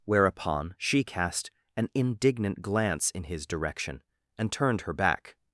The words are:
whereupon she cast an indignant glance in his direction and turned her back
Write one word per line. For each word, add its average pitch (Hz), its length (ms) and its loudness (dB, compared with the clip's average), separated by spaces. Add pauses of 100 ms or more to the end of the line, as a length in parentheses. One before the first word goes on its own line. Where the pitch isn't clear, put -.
whereupon 90 720 2
she 139 260 0
cast - 480 -4 (240)
an 113 180 0
indignant 123 680 2
glance 101 500 0
in 87 120 -8
his 76 220 -8
direction 76 560 -4 (360)
and 110 140 -2
turned 127 300 0
her - 120 -6
back - 420 -2 (180)